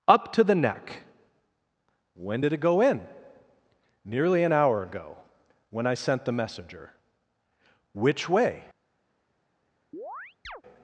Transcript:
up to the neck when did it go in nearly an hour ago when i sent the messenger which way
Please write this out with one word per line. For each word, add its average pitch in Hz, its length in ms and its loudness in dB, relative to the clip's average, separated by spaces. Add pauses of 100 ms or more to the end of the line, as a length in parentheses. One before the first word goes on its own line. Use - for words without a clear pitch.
up - 260 4
to 226 100 4
the 202 120 4
neck - 480 -2 (1120)
when 101 260 -6
did 147 140 0
it 151 60 -6
go 175 220 2
in 123 240 2 (960)
nearly 165 400 0
an 165 80 2
hour 135 320 4
ago 87 340 -12 (520)
when 117 160 -4
i 123 80 0
sent 127 320 -2
the 123 60 -2
messenger 92 600 -8 (1000)
which 131 360 0
way 190 340 2 (2250)